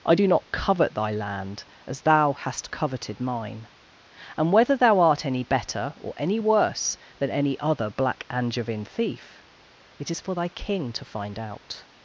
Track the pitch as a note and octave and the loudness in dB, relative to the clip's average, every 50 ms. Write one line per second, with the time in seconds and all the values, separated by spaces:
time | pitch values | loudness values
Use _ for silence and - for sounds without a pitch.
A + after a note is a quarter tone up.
0 | _ - E3+ F3 G3+ F#3+ F3+ - - - - - - - F3+ F3+ D3 - - A2 | _ 4 4 4 6 4 4 2 2 -2 -6 -2 0 0 2 2 2 0 0 -2
1 | G#2+ G#2+ G#2+ G#2+ G#2 G2+ G2+ G2 F#2+ G2 G2+ - - - - - - - C3 - | -2 -2 -2 -4 -4 -4 -6 -6 -6 -8 -10 -12 -14 -18 -20 -18 -10 -10 -10 -2
2 | - D#3 D#3 D#3 D3+ C#3+ C#3 - - C#3 - - - - - - D#3 C#3 C3 B2 | 2 4 4 6 4 2 0 -2 -6 -8 -8 -8 -10 -10 -4 -4 -4 -4 -2 -6
3 | - - G#2+ - B2 B2+ B2 A#2 A2 G#2+ A2 A2 A2 - - - - - - - | -8 -8 -6 -4 -4 -4 -4 -4 -6 -8 -10 -12 -14 -16 -20 -20 -20 -20 -20 -20
4 | - - - - - - - - D#3 E3 F#3+ G#3+ A#3 - C#4 A#3+ B3+ A#3 G#3 F#3 | -20 -20 -20 -20 -20 -12 -2 0 2 4 6 6 6 4 4 4 6 6 6 6
5 | F3 D#3+ D3 - - C#3+ B2+ B2+ B2 - C3 B2+ - - - G#2 G#2+ C#3 D3 - | 6 6 4 4 0 -2 -2 -2 0 0 0 0 0 -2 -4 -4 -4 -4 -6 -8
6 | - G#2 - - C#3+ E3+ G#3 A3+ G#3+ G#3+ G#3+ G#3+ D3+ G2 - - - - - - | -10 -10 -6 -4 -2 0 0 0 2 4 4 4 4 2 0 -4 -6 -6 -6 -8
7 | - - - - C#3 B2+ G2 C#3+ C#3+ C#3+ C#3 - - D#3 D#3 C3+ A2+ G#2+ - - | -14 -20 -6 -4 -4 -2 0 0 0 0 0 0 0 -2 0 0 -2 -4 0 0
8 | C3+ B2+ - - - - B2+ B2+ B2 A#2+ A2+ B2 A2+ A#2 A2+ G#2+ G#2 - - - | 0 0 0 -4 -8 -6 -4 -2 -2 0 -2 -2 -4 -4 -4 -6 -6 -6 -2 -2
9 | A#3 F#3+ A#2 - - - - - - - - - - - - - - - - - | -2 -2 -2 -8 -14 -20 -20 -20 -20 -20 -20 -20 -20 -20 -20 -20 -20 -20 -14 -12
10 | D3 - E3 - - - F#3 E3+ F3 F3 - - - - G3+ F#3+ D3 A#2+ A2+ - | -6 -6 -6 -6 -4 -6 -4 -2 -4 -4 -4 -8 -4 -2 -2 -2 -2 -4 -6 -8
11 | - - - G#2+ G2+ G#2 G2+ A2 A2+ G#2+ G2+ - - - - - - _ - - | -12 -8 -8 -8 -6 -6 -6 -8 -8 -8 -10 -12 -12 -16 -16 -16 -16 _ -20 -20